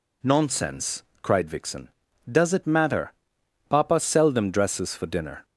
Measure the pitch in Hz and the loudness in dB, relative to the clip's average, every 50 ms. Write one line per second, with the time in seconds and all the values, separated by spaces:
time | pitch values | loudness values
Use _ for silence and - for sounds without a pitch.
0 | _ _ _ _ - 127 139 151 156 139 - - 95 73 67 67 - - - - | _ _ _ _ 0 2 2 2 2 0 -2 -4 -4 -6 -6 -8 -8 -8 -8 -10
1 | _ _ _ _ - - 107 95 87 78 80 73 - - - 67 65 - _ _ | _ _ _ _ 0 2 2 2 2 -2 -6 -8 -8 -10 -12 -12 -14 -16 _ _
2 | _ _ _ _ _ 123 120 156 170 165 185 190 - 156 156 160 160 147 123 87 | _ _ _ _ _ 0 2 2 2 4 0 -2 -2 0 2 2 2 2 0 -4
3 | 73 - _ _ _ _ _ _ _ _ _ _ _ _ - 147 151 - 170 156 | -4 -6 _ _ _ _ _ _ _ _ _ _ _ _ 2 2 2 2 0 0
4 | - - - 160 156 156 131 117 104 98 87 101 101 95 - - 92 - - - | 0 2 2 4 4 4 4 2 -2 0 2 0 0 0 -2 -6 -6 -8 -6 -10
5 | - 82 85 87 80 73 69 - _ _ _ | -8 -6 -6 -6 -6 -6 -12 -16 _ _ _